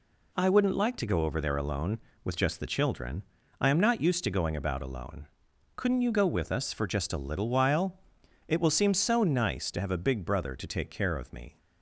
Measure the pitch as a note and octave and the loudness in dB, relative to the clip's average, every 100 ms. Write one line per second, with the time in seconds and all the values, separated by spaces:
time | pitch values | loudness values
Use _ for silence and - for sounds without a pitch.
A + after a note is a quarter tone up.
0 | _ _ _ - F#3 G3+ G3+ F#3+ A3 B3 | _ _ _ 0 4 6 4 2 0 -2
1 | G#2 F2+ D#2+ D2+ D2 C#2+ D2 C#2+ E2 A2 | 0 2 2 0 0 0 0 -2 -2 -4
2 | - _ F#2+ - E2 - - - C#3+ F2+ | -8 _ -6 0 -2 -2 -6 -2 -2 -2
3 | A#1+ D2+ - _ _ _ C3+ D3 G#3+ A#3+ | -6 -8 -8 _ _ _ 2 4 2 2
4 | D#3+ F3 - F#2+ D#2+ D#2 D2 C2+ C2 B1+ | 0 0 0 0 0 0 -2 -4 -6 -8
5 | B1 C#2+ D2 _ _ _ _ - B3 B3+ | -10 -12 -16 _ _ _ _ -4 -2 0
6 | A#3+ G#3 F#3+ G2+ D#2+ G#2 - - G#2 G2+ | 2 2 2 2 0 -2 -2 -4 -2 -2
7 | - D#2 C#2 D#2+ A2+ C3 C3 D3+ F#3+ - | -2 -4 -2 -2 0 2 2 2 -2 -6
8 | - _ _ _ - D#3+ D#3+ - G3+ F#3+ | -20 _ _ _ -4 2 2 4 2 2
9 | - A#3 G3 C3 A2 C2 - - F#2+ F2+ | 2 2 2 2 2 0 -4 -4 -2 0
10 | F#2+ A#2+ F2 G2 C2+ C2 - - D2 - | 0 0 0 0 0 -8 -6 -4 -6 -2
11 | F#2+ D2+ B1 A#1 B1 _ _ _ | -2 -2 -6 -12 -14 _ _ _